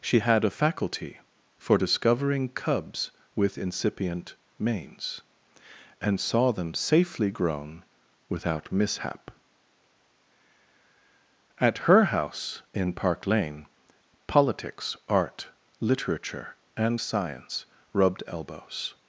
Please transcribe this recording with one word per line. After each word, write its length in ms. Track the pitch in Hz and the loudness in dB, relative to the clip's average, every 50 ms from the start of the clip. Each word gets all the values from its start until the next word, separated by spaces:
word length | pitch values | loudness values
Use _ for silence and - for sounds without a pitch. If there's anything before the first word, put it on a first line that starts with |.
She 180 | - - - 113 | 0 4 2 2
had 240 | 101 117 113 107 104 | 4 4 2 4 2
a 60 | 101 | 0
faculty 680 | - - 151 156 165 - - 87 - - 82 71 - - _ _ _ _ _ _ _ | 0 0 0 0 0 -2 -4 -4 -4 -8 -10 -10 -12 -16 _ _ _ _ _ _ _
for 200 | _ - - 107 | _ 2 2 4
discovering 760 | 92 95 87 - - - 117 120 127 139 139 139 139 131 127 | 4 4 0 -2 2 2 2 2 2 0 -2 0 -2 -2 -4
cubs 600 | _ - - 160 143 98 78 92 - - - - _ _ _ _ _ | _ -6 -2 -2 -2 -2 -2 -6 -10 -10 -10 -10 _ _ _ _ _
with 240 | 110 101 98 - - | 2 2 2 0 -2
incipient 760 | 101 92 - - - 107 - - 98 87 85 87 87 - - _ _ _ _ | -6 -4 -4 0 -2 -2 0 0 -4 -4 -4 -6 -8 -10 -20 _ _ _ _
manes 680 | _ 104 117 117 92 71 - - - - - - - _ _ _ _ _ _ _ - - - - - - - - _ | _ -2 -2 -2 -2 -6 -10 -12 -10 -10 -10 -10 -12 _ _ _ _ _ _ _ -20 -20 -20 -20 -20 -20 -20 -14 _
and 200 | - 104 98 92 | -2 0 0 0
saw 320 | - - - 113 127 131 | -2 0 2 2 2 2
them 200 | 110 95 87 82 | 0 0 -4 -4
safely 600 | - - - - 151 165 180 175 - - 110 101 | -4 -6 0 4 4 4 4 2 0 0 0 0
grown 520 | 104 - 92 82 76 73 73 76 80 80 - _ _ _ _ _ _ _ _ _ | 0 0 0 0 0 -2 -8 -10 -14 -16 -18 _ _ _ _ _ _ _ _ _
without 420 | 90 85 - 87 80 76 - - | -6 -2 -2 -2 -2 -2 -4 -2
mishap. 600 | 92 98 104 - - - - - - - _ - - _ _ _ _ _ _ _ _ _ _ _ _ _ _ _ _ _ _ _ _ _ _ _ _ _ _ _ _ _ _ _ _ _ _ _ _ _ _ _ _ _ _ _ _ - | 0 0 0 0 -2 -6 -8 -8 -10 -10 _ -20 -20 _ _ _ _ _ _ _ _ _ _ _ _ _ _ _ _ _ _ _ _ _ _ _ _ _ _ _ _ _ _ _ _ _ _ _ _ _ _ _ _ _ _ _ _ 0
At 280 | 131 120 110 - - | 0 0 0 0 4
her 180 | - 180 220 214 | 6 8 8 8
house 580 | 143 113 85 76 71 - - - - - - - _ | 4 2 0 0 -2 -6 -10 -10 -10 -12 -14 -16 _
in 200 | - 98 92 90 | -4 -2 0 0
Park 340 | 87 - - 92 85 - - | -2 0 0 0 0 0 0
Lane, 400 | 98 107 110 87 76 73 76 76 _ _ _ _ _ _ _ _ _ _ _ _ - | 0 2 2 0 -2 -6 -12 -16 _ _ _ _ _ _ _ _ _ _ _ _ 2
politics, 680 | - 147 143 131 104 - - - - - - - - - _ - | 4 4 4 4 0 -4 -8 -12 -12 -10 -12 -12 -12 -12 _ 2
art, 400 | 107 95 85 - - - - - _ _ _ _ _ _ | 4 4 4 2 -4 -14 -16 -16 _ _ _ _ _ _
literature, 760 | 113 110 131 - - - 82 78 - - - - - - - _ _ _ _ | 0 0 0 0 0 -4 -4 -4 -4 -10 -10 -10 -12 -14 -18 _ _ _ _
and 240 | - 110 113 117 117 | 0 0 0 0 -2
science 680 | - - - 104 92 78 69 65 - - - - - _ _ _ _ _ | -4 -2 -2 -2 -2 -2 -8 -10 -12 -10 -12 -12 -12 _ _ _ _ _
rubbed 320 | - 98 95 92 92 - - | 4 4 4 4 4 0 -10
elbows. 680 | - 90 82 76 - 78 78 - - - - - - - _ _ | -10 -8 -8 -8 -10 -12 -16 -16 -14 -12 -10 -10 -10 -12 _ _